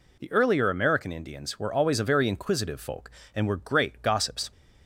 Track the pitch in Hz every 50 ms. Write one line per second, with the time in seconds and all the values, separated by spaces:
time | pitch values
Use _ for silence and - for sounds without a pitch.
0 | _ - - _ - - - 208 247 247 202 147 117 101 90 90 107 147 165 -
1 | - 95 85 82 80 78 73 69 73 - - - 107 104 - 135 151 160 143 113
2 | 107 113 143 143 131 113 98 - - - 196 135 107 82 73 67 - - - -
3 | - - - - - - _ 107 104 101 101 90 - - 135 151 123 78 - -
4 | - 113 107 107 - - - - - - - - - - - - -